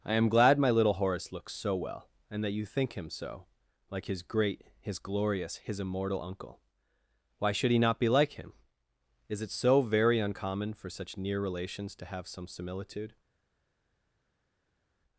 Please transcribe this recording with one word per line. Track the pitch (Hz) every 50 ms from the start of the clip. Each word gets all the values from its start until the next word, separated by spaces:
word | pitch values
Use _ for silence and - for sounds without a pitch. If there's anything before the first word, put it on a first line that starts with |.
| _
I | 104 107
am | 113 113 113
glad | 117 117 120 131 147
my | 143 143 127
little | 117 113 110 107 98
Horace | 92 101 95 92 85 - -
looks | - 87 - - -
so | - - 104 98
well; | 92 85 60 50 - - _ _ _ _ _
and | 107 104 107
that | 104 101
you | 104 107
think | - - 135 135 131 -
him | 98 85 80
so | - - - 62 - 98 - _ _ _ _ _ _ _ _ _
like | 101 95 -
his | - 98 87
great, | - - - 110 107 101 - - - - - _
his | _ 107 95
glorious, | - _ 98 98 101 104 104 101 95 87 - -
his | - _ - 107 95
immortal | 95 95 92 95 95 95 98 -
Uncle. | - 90 95 _ - 60 - _ _ _ _ _ _ _ _ _ _ _ _ _ _ _ _ _
Why | 104 104
should | 101 - - 123
he | 120 117
not | 117 117 113 _
be | 123
like | 113 120 139 151 -
him? | - - - - - _ _ _ _ _ _ _ _ _ _ _ _ _ _ _
Is | 107 98
it | 110 101
so | - - - 123 131 139
very | 131 110 107 107 110 117 120 113
uncommon | 107 101 98 - - 98 95 101 104 107 104
for | _ - 90
such | - - 92 - -
near | 98 95 98 101 101
relations | 101 98 90 87 90 95 - - 101 98 -
to | - -
have | - 98 92 90
some | - - 95 90
similitude? | 87 - - 90 90 92 95 101 _ - 104 107 107 _ _ _ _ _ _ _ _ _ _ _ _ _ _ _ _ _ _ _ _ _ _ _ _ _ _ _ _ _ _ _ _ _ _ _ _ _ _ _ _ _